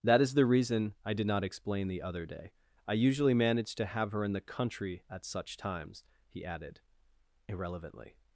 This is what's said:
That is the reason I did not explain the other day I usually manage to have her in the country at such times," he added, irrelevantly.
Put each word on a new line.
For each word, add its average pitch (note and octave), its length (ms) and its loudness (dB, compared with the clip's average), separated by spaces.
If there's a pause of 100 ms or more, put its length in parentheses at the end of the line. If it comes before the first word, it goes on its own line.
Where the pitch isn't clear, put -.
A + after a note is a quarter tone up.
That A#2 180 6
is C3 120 2
the C#3 120 6
reason A#2 500 2 (100)
I G#2+ 80 0
did G#2 140 0
not G2+ 160 2
explain G2 440 -4
the F#2 140 -4
other F2 240 -6
day D#2+ 260 -12 (360)
I G#2 60 -2
usually C3+ 400 4
manage A#2 420 2
to A2 100 -2
have G#2+ 260 -2
her G#2+ 120 -2
in G2+ 100 0
the G2 80 -2
country G2+ 680 -6
at F#2 140 -12
such - 320 -8
times," F2 480 -8 (240)
he F2 160 -12
added, D#2 380 -10 (680)
irrelevantly. F2 680 -8 (200)